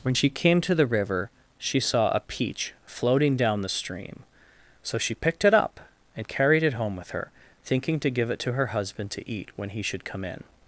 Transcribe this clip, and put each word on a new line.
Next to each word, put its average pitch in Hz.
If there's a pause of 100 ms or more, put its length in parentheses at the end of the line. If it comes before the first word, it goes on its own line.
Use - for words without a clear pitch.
When 131
she 139
came 170
to 180
the 156
river, 98 (260)
she -
saw 113
a 107
peach - (120)
floating 135
down 110
the 95
stream; - (600)
so -
she -
picked -
it 208
up, - (340)
and 113
carried 156
it 143
home 107
with 90
her, - (340)
thinking 135
to 143
give 120
it 113
to 127
her 131
husband 101
to -
eat 107
when 101
he 104
should -
come 95
in. - (240)